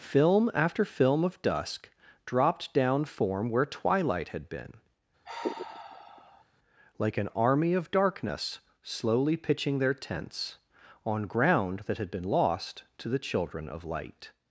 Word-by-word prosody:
Film 185 +11 +5
after 170 +6 +3
film 145 -4 +3
of 180 0 -1
dusk - - -2 0.4
dropped 165 +8 +1
down 135 0 +3
form 105 -5 -2
where 125 +5 +3
twilight 185 +3 0
had - - -9
been, - - -11 2.2
like 110 0 -1
an 100 -1 -1
army 140 +10 +4
of 175 -4 -2
darkness 195 -1 0 0.2
slowly 130 +8 +1
pitching 150 -3 0
their 130 0 +3
tents 135 - -7 0.5
on 110 -2 -2
ground 95 +2 +3
that 110 - -4
had 105 -5 -5
been 100 -4 -6
lost 95 - 0
to - - -8
the - - 0
children 80 -1 -4
of 85 +4 -11
light. 80 -2 -9
135 Hz, 130 wpm, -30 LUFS, 105-165 Hz, 2.2 s, Film